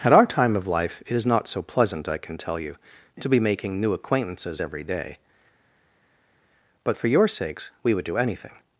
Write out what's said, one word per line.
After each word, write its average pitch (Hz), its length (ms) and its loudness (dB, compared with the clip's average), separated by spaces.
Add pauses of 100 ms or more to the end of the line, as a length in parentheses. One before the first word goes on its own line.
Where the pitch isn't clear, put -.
At 123 100 6
our 214 120 10
time 123 300 2
of 95 120 -2
life, 85 380 -2
it 120 100 -4
is 117 120 0
not 120 200 2
so - 140 -4
pleasant, 95 480 0
I 78 80 -4
can 80 180 -10
tell 82 240 -6
you, 76 180 -10 (420)
to 143 100 -6
be 131 100 6
making 101 400 -2
new 104 140 0
acquaintances 90 640 -4
every 76 260 -6
day; 85 340 -8 (1700)
but 113 140 -2
for - 80 -2
your 165 200 4
sakes - 440 -6 (120)
we 117 120 2
would 90 100 -2
do 87 140 -2
anything. 120 340 -4 (260)